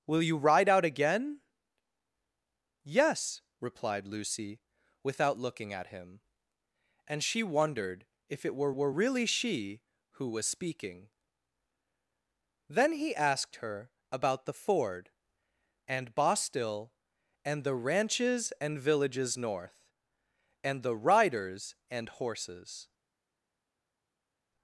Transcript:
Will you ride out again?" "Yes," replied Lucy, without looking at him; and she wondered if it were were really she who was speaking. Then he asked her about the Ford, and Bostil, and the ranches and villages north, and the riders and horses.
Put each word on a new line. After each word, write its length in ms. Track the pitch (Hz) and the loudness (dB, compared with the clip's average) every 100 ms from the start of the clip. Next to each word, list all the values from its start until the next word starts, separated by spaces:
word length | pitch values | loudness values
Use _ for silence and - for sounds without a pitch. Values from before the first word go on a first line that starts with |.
| - | 2
Will 160 | 160 | 2
you 120 | 165 | 4
ride 320 | 160 147 160 196 | 4 6 8 8
out 160 | 190 | 6
again?" 580 | 170 131 143 202 285 294 _ _ _ _ _ _ _ _ _ _ _ _ _ _ | 4 2 2 2 -2 -8 _ _ _ _ _ _ _ _ _ _ _ _ _ _
"Yes," 580 | 143 185 311 185 - - _ _ | 0 4 4 2 -6 -10 _ _
replied 480 | 120 - 113 101 98 | -8 -4 -2 -2 -4
Lucy, 520 | 107 101 - 104 107 _ _ _ _ | -6 -6 -6 -8 -12 _ _ _ _
without 340 | 135 131 143 113 | -8 0 0 0
looking 360 | 123 - 107 | -6 -6 -8
at 140 | 98 90 | -8 -10
him; 340 | 95 90 98 _ _ _ _ _ _ _ _ | -14 -16 -20 _ _ _ _ _ _ _ _
and 160 | - 151 | -8 -4
she 220 | - 226 | -2 -2
wondered 640 | 214 147 156 127 95 92 - _ _ | 0 2 2 0 -6 -8 -16 _ _
if 160 | 139 | -8
it 100 | 165 | -6
were 160 | 131 143 | -2 -2
were 160 | 135 143 | 0 -2
really 380 | 139 233 254 233 | 2 0 0 0
she 560 | - 240 151 98 104 _ _ _ | 0 -2 -2 -6 -10 _ _ _
who 180 | - 131 | -8 -6
was 160 | 110 - | -4 -4
speaking. 600 | - 175 - 98 90 104 _ _ _ _ _ _ _ _ _ _ _ _ _ _ _ _ | -4 -6 -6 -10 -12 -20 _ _ _ _ _ _ _ _ _ _ _ _ _ _ _ _
Then 260 | 156 294 | 2 2
he 200 | 311 311 | 2 -4
asked 420 | 147 147 135 - - | 0 0 0 -4 -10
her 360 | 113 101 117 _ _ | -10 -10 -14 _ _
about 340 | 135 135 131 - | -2 0 -2 -6
the 80 | |
Ford, 580 | - - 185 110 90 - _ _ _ _ _ _ _ - | -6 0 2 2 -4 -14 _ _ _ _ _ _ _ -6
and 280 | 131 123 127 | -6 -2 2
Bostil, 800 | 151 208 - 139 113 104 113 _ _ _ _ _ 143 | 4 2 -2 -2 -4 -4 -10 _ _ _ _ _ -6
and 180 | 151 | -2
the 120 | 139 131 | -2 0
ranches 760 | 123 180 214 - 247 247 226 - | 2 2 2 0 0 0 -4 -6
and 200 | 151 151 | -6 -2
villages 580 | 131 151 143 123 127 120 | 2 4 2 0 -2 -2
north, 540 | 117 95 87 _ _ _ _ _ _ _ _ _ | -4 -4 -8 _ _ _ _ _ _ _ _ _
and 180 | 139 139 | -6 -2
the 140 | 123 113 | -2 0
riders 800 | 127 208 208 117 95 95 - - _ | 6 6 6 2 -4 -8 -12 -16 _
and 180 | 123 113 | -8 -8
horses. 760 | - 123 107 - 90 - - - _ _ _ _ _ _ _ _ _ _ _ _ _ _ _ _ _ | -6 -6 -4 -10 -12 -14 -16 -18 _ _ _ _ _ _ _ _ _ _ _ _ _ _ _ _ _